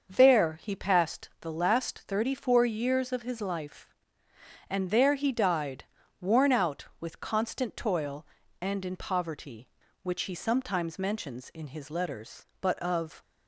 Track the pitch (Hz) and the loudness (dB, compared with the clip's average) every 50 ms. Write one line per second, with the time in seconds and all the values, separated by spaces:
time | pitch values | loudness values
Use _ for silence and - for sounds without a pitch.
0 | _ - 190 - 254 269 262 226 175 156 156 - - - 196 190 - 190 190 175 | _ -6 6 8 8 8 10 6 4 2 0 -6 -6 -6 -6 -4 0 4 4 4
1 | 165 151 - - - - _ _ - 165 156 160 175 185 220 254 - - - - | 4 2 -4 -14 -16 -20 _ _ -8 -6 -2 0 2 2 2 0 0 -4 -12 -14
2 | - - 196 202 233 262 269 - - 254 247 240 240 240 214 214 233 254 262 262 | -8 -4 -2 -2 0 -2 -2 -4 0 4 4 4 4 2 0 -2 0 0 0 0
3 | 254 254 254 240 220 240 247 220 214 190 175 165 151 - - - - _ _ _ | 0 -2 -6 -6 -4 -6 -6 -4 -4 -4 -4 -4 -6 -8 -12 -18 -20 _ _ _
4 | _ _ _ _ _ _ _ - - - - - - - 185 196 190 180 202 233 | _ _ _ _ _ _ _ -20 -20 -20 -20 -20 -10 -4 -2 -2 -2 2 4 4
5 | 262 277 294 269 285 277 240 - 208 185 170 156 147 143 131 131 - _ _ _ | 4 4 2 2 0 0 2 2 2 2 2 0 -2 -4 -6 -10 -14 _ _ _
6 | _ _ _ _ 180 185 220 247 277 285 262 220 185 156 139 - - - - _ | _ _ _ _ -2 2 4 4 4 4 4 4 2 0 -2 -6 -14 -20 -14 _
7 | - 165 - _ - - - 214 226 - - - 262 220 _ - - 226 185 165 | -10 -10 -8 _ -6 -2 0 0 0 -2 -4 -4 -4 -4 _ -4 -2 0 0 0
8 | 147 143 139 147 - _ _ _ _ _ _ _ 185 196 202 202 180 185 185 - | -2 -2 -6 -8 -12 _ _ _ _ _ _ _ -4 -2 -2 -2 -4 -6 -6 -8
9 | - - 190 180 170 165 151 - - 151 117 107 127 _ _ _ _ _ _ _ | -4 -2 0 0 0 -2 -6 -8 -10 -14 -14 -14 -16 _ _ _ _ _ _ _
10 | _ 180 180 - - - 180 - - 220 240 262 - - 208 180 170 165 - - | _ -4 -2 -2 -4 -6 -6 -4 -2 0 0 0 0 0 -2 -2 -2 -2 -4 -4
11 | 190 196 214 214 - 139 120 127 - - _ 160 156 135 127 156 139 - 147 170 | -2 -2 -2 -4 -6 -8 -8 -10 -12 -12 _ -12 -10 -8 -8 -10 -10 -6 -4 -4
12 | 180 165 131 107 110 - - - - _ _ _ - 190 - - - 180 180 165 | -4 -4 -6 -10 -12 -14 -18 -20 -20 _ _ _ -2 -2 -2 0 -2 -2 -2 -2
13 | 165 160 - - _ _ _ _ _ | -4 -6 -12 -20 _ _ _ _ _